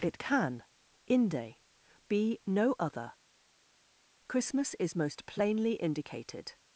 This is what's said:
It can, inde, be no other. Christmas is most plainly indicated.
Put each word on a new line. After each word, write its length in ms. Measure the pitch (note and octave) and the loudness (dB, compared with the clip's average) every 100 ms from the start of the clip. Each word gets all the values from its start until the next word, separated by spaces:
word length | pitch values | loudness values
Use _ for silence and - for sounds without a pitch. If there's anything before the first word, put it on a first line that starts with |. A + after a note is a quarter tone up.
It 180 | F3 - | -4 -4
can, 460 | - C4+ D#3 A#2+ - _ _ _ _ | 0 2 2 -2 -12 _ _ _ _
inde, 480 | B3+ A3 D3 A2+ - _ _ _ _ _ | 4 4 0 -6 -16 _ _ _ _ _
be 320 | G#3 A3 A3+ | 2 2 -2
no 300 | - F#3+ A#3 - | 0 2 2 2
other. 360 | D#3+ - A#2 - _ _ _ _ _ _ _ _ _ _ - | -2 -4 -10 -14 _ _ _ _ _ _ _ _ _ _ -2
Christmas 480 | B3+ - C4 C#4 | -2 0 -2 -2
is 200 | - F3 | -2 -2
most 300 | F3 D3 - | 0 -2 -4
plainly 480 | - - G#3 G#3+ A3 | -10 -2 0 2 0
indicated. 800 | A3+ E3+ D3+ - A#2 - - - - _ | 0 -2 -2 -6 -10 -10 -14 -14 -20 _